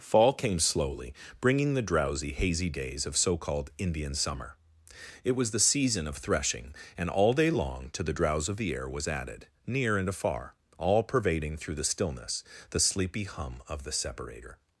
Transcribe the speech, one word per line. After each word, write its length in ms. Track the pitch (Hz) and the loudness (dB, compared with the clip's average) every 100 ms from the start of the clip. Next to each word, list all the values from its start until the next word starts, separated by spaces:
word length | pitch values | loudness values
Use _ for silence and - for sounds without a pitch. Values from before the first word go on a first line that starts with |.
Fall 320 | - 110 117 | 6 8 8
came 260 | - 110 87 | 4 0 2
slowly, 540 | - - 69 62 64 - - - | 2 2 0 -2 -10 -12 -18 0
bringing 360 | 123 139 143 | 4 4 2
the 80 | 135 | 0
drowsy, 480 | 98 82 71 71 73 | 2 2 2 -2 -4
hazy 380 | 71 95 82 85 | 0 0 2 -2
days 360 | 69 65 67 | -2 -6 -6
of 100 | - | -2
so 220 | - 95 85 | 2 2 0
called 340 | - 73 71 - | 0 -4 -4 -4
Indian 380 | 95 78 73 | -2 -2 -4
Summer. 420 | 71 73 67 57 - _ _ - - - - | -2 -2 -4 -10 -16 _ _ -20 -18 -18 -6
It 100 | 120 | -2
was 180 | 127 117 | 0 0
the 80 | 107 | 4
season 480 | - 143 131 107 76 | 4 4 2 0 -2
of 100 | 71 | -6
threshing, 560 | - 82 - 57 60 - - - | 0 0 0 -4 -10 -16 -16 -4
and 120 | 87 | -2
all 240 | 95 104 | 4 4
day 180 | 135 160 | 6 4
long 400 | 147 69 64 64 | 2 -2 -4 -10
to 120 | - | -4
the 100 | 76 | -2
drowse 360 | - 82 76 78 | 2 2 2 -2
of 80 | 101 | -2
the 160 | 101 | -2
air 160 | 64 65 | -4 -6
was 180 | 71 80 | -6 -4
added, 400 | 71 64 53 - _ | -4 -6 -14 -18 _
near 320 | - 131 120 104 | -6 -2 0 2
and 120 | 95 | 0
afar, 460 | 95 101 64 62 _ _ - | 0 -2 -2 -6 _ _ -2
all 260 | 87 107 | 4 4
pervading 540 | 113 131 98 80 76 78 | 4 2 2 2 -2 -6
through 180 | - | -6
the 80 | 73 | -2
stillness, 600 | - - 92 62 - - - - - | -2 0 -2 -2 -6 -8 -8 -20 -6
the 80 | 85 | 0
sleepy 460 | - 98 92 107 | 2 2 -2 -2
hum 360 | 98 - 69 62 - | -8 -8 -8 -10 -10
of 160 | 76 | -10
the 80 | 65 | -6
separator. 680 | - 65 62 60 58 58 - _ _ | -6 -6 -8 -12 -12 -16 -20 _ _